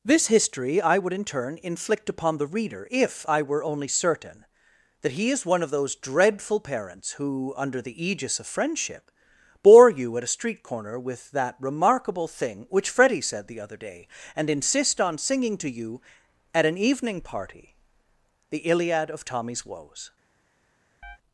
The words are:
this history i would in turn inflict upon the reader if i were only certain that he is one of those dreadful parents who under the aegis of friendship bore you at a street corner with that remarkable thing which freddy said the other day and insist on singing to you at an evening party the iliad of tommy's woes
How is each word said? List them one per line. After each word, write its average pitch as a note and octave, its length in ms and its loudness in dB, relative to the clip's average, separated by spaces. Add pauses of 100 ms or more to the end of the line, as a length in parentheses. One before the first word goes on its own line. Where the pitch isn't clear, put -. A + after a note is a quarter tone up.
this D4+ 240 2
history E3 540 2
i E3+ 160 4
would F3+ 160 -4
in G3 100 -6
turn C#3+ 380 -6
inflict F3+ 480 -4
upon D#3+ 300 -2
the D3 80 -2
reader D3 420 -8
if - 380 -2
i D3+ 160 2
were C#3+ 220 -2
only D3 240 -6
certain - 560 -2 (580)
that C3 100 -2
he G#3+ 180 -2
is C#4 140 -2
one F3 180 2
of D3 80 -6
those C#3+ 260 -2
dreadful G3+ 640 0
parents G2 520 -10
who C3+ 440 -6
under C3+ 260 -6
the B2+ 220 -10
aegis D3+ 360 -4
of A2+ 60 -16
friendship - 640 -6 (520)
bore A#3 280 12
you B2 260 -4
at A#2+ 80 -2
a - 100 -4
street - 280 -6
corner A2+ 360 -8
with B2+ 340 -10
that B2+ 280 -2
remarkable F3 680 0
thing A2 400 -8
which F#3+ 220 0
freddy B3 300 6
said G#2 280 -8
the A2+ 120 -12
other G#2 160 -14
day F#2 320 -16 (260)
and D#3 160 -2
insist D3+ 500 0
on E3+ 180 0
singing B3 380 -2
to D3+ 140 -6
you A#2 300 -10 (520)
at D#3+ 140 4
an E3 100 0
evening A3+ 440 -2
party - 560 -12 (760)
the D#3 80 -6
iliad E3 520 0
of D3 140 -12
tommy's A#2+ 420 -8
woes E2 440 -16 (1200)